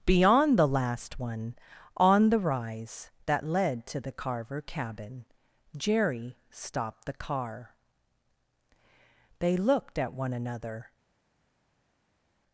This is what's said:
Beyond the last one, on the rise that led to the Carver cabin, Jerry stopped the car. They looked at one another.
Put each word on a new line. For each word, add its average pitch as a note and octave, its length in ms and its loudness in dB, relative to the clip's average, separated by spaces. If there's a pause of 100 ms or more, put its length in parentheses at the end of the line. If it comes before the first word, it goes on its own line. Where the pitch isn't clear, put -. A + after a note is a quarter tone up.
Beyond A3 520 6
the D#3+ 100 6
last B2+ 540 -2
one, A#2 360 -4 (420)
on G3+ 320 6
the A3 100 4
rise A2+ 720 -4 (140)
that D3 200 0
led D#3+ 420 -2
to - 120 -6
the B2+ 140 -8
Carver B2+ 480 -6
cabin, A2+ 640 -10 (520)
Jerry C#3+ 600 -2 (140)
stopped - 540 -8
the C3+ 80 -6
car. B2 640 -8 (1700)
They F3+ 160 2
looked A3 420 0
at C3 140 -2
one C3 200 -4
another. A#2 580 -8 (1600)